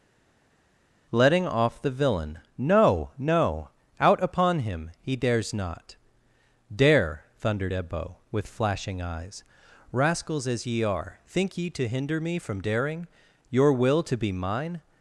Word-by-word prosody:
"Letting 140 +10 +5
off 115 -1 0
the 145 - -1
villain! 110 - -1 0.2
No! 200 - +5
No! 130 - +1 0.3
Out - - +6
upon 180 -1 +2
him! 85 - -6
He 130 0 -4
dares 120 -3 0
not!" 95 -6 -8 0.8
"Dare!" 140 +4 +5 0.2
thundered 100 -5 -2
Ebbo, 90 -1 -6 0.2
with 105 -3 -4
flashing 100 -4 -3
eyes. 85 +3 -10 0.5
"Rascals 150 +1 0
as 120 -2 -3
ye 115 -1 -2
are, 100 -7 -3
think 185 +1 -2
ye 175 0 -3
to 130 -5 -3
hinder 140 +6 -3
me 170 +1 -3
from 110 - -7
daring? 140 +11 -2 0.4
Your 140 +4 +5
will 130 +6 +3
to 135 -5 -3
be 110 -3 -2
mine? 105 - -4
125 Hz, 135 wpm, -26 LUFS, 100-155 Hz, 0.8 s, Out